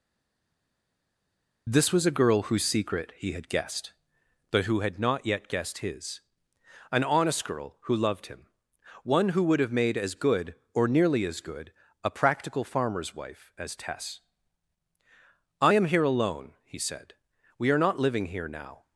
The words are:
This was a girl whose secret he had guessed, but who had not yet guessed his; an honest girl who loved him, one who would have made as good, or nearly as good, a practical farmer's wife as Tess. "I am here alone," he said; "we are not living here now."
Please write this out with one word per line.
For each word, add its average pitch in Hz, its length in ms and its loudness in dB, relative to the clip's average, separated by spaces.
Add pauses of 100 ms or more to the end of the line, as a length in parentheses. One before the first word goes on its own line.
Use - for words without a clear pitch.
(1700)
This 143 220 4
was 175 140 2
a 151 140 0
girl 110 240 6
whose 107 200 0
secret 98 540 -2
he 95 140 -6
had 82 180 -12
guessed, - 420 -4 (580)
but 101 140 2
who 107 160 0
had 95 180 -4
not 120 280 -2
yet 104 240 -4
guessed - 340 -6
his; - 380 -10 (680)
an 127 140 0
honest 156 400 0
girl 73 380 -10
who 113 220 0
loved 104 240 -2
him, 64 180 -18 (580)
one 165 320 2
who 185 80 4
would 160 160 4
have 123 100 0
made 117 280 0
as 98 160 -4
good, 90 400 0 (200)
or 120 140 4
nearly 139 380 4
as 82 160 -8
good, 80 320 -12 (280)
a 104 80 -2
practical 135 540 0
farmer's 107 500 -4
wife 67 440 -14
as - 180 -10
Tess. - 440 -10 (1400)
"I 160 140 6
am 208 140 4
here 160 180 2
alone," 98 480 0 (100)
he - 160 -16
said; - 360 -8 (440)
"we 127 140 2
are 151 100 4
not 190 160 2
living 117 280 0
here 85 200 -6
now." 73 360 -12 (120)